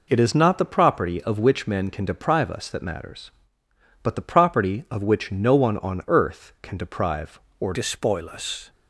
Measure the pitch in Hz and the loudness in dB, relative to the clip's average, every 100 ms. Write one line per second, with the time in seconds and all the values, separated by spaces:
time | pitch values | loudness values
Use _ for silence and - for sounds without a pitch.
0 | _ 120 117 151 165 190 180 - 165 - | _ 4 4 6 4 4 0 6 4 4
1 | 87 85 - 104 117 135 - 98 95 - | -4 -2 -2 2 2 2 0 -2 -2 -2
2 | 95 87 - 160 101 85 - - 85 78 | -4 -2 0 2 0 -4 -8 -6 -6 -8
3 | - - - _ _ _ _ _ _ _ | -10 -16 -18 _ _ _ _ _ _ _
4 | 117 - - 170 175 127 95 101 - 110 | -4 -4 -2 0 2 0 -2 -4 -8 -6
5 | 101 104 - 98 113 139 123 104 92 90 | 0 0 -2 -2 2 4 2 -2 -4 -6
6 | - 160 80 - - _ - 92 87 - | 0 0 0 -6 -20 _ -12 -10 -10 -4
7 | 92 76 76 - _ _ 98 90 - - | -2 -2 -8 -16 _ _ -6 -4 -6 -2
8 | 120 92 80 - - - - _ | -2 -2 -4 -12 -10 -10 -14 _